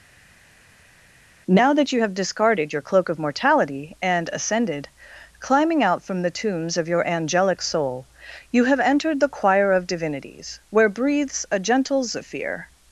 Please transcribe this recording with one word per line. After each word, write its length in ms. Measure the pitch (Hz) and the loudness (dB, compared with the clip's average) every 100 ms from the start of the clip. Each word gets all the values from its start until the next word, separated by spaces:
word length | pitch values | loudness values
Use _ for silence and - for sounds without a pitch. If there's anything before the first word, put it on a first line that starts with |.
| _ _ _ _ _ _ _ _ _ _ _ _ _ _ - | _ _ _ _ _ _ _ _ _ _ _ _ _ _ 4
"Now 280 | 185 254 302 | 6 6 4
that 160 | 277 | 2
you 100 | 247 | 0
have 140 | 220 185 | -2 -2
discarded 580 | 185 - 220 202 151 | -6 0 2 2 -2
your 80 | 147 | -6
cloak 260 | - 190 175 | 2 0 2
of 120 | 160 | -4
mortality, 800 | 151 - 262 294 160 139 151 - | -4 0 2 2 0 -4 -12 -6
and 280 | 185 175 170 | -2 -2 -2
ascended 560 | 156 - 214 226 143 143 _ - - - _ | -8 -4 -2 -2 -6 -12 _ -20 -20 -20 _
Climbing 440 | - 269 320 320 | 0 2 4 2
out 180 | 202 170 | 2 0
from 200 | - 185 | -2 -4
the 80 | 175 | -4
tombs 480 | - 214 175 165 175 | -2 -4 -4 -4 -4
of 100 | 165 | -2
your 180 | 170 170 | -2 0
angelic 560 | 170 160 180 196 175 | -2 0 0 0 0
soul, 460 | - 165 139 127 131 _ - - - | -2 -2 -2 -6 -12 _ -20 -20 -2
You 100 | 240 | 0
have 160 | 247 269 | 2 4
entered 400 | 247 285 320 294 | 4 2 0 0
the 100 | 277 | 0
choir 440 | - 202 196 202 | 2 2 4 4
of 160 | 185 180 | 2 0
divinities, 720 | 175 160 143 - - - - _ | -4 -4 -6 -10 -18 -18 -18 _
where 180 | 208 220 | 2 2
breathes 560 | 202 269 285 277 - - | 2 0 0 -2 -6 -6
a 80 | 202 | -4
gentle 460 | 185 254 262 277 | 0 0 2 -2
zephyr. 640 | 233 - - 147 - 180 170 _ _ | -2 -8 -10 -8 -6 -8 -12 _ _